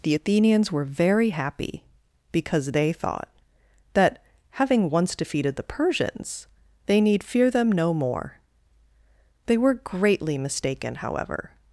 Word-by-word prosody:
The 155 -1 +2
Athenians 210 +6 +3
were 145 -2 -2
very 190 +11 +2
happy, 140 -6 -6 0.5
because 155 -3 -1
they 150 +2 +2
thought, 165 - -6 0.7
that, - - +4 0.3
having 255 - +2
once 170 +3 +1
defeated 145 -4 -3
the - - -6
Persians, 325 +3 -3 0.4
they 205 +1 +4
need 210 -2 +3
fear 250 0 +3
them 235 -3 +2
no 170 -3 +2
more. 130 -6 -4 1.1
They 235 - +4
were 265 +3 +4
greatly 190 - 0
mistaken, 135 - -4
however. - - -7
180 Hz, 130 wpm, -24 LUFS, 150-220 Hz, 1.1 s, that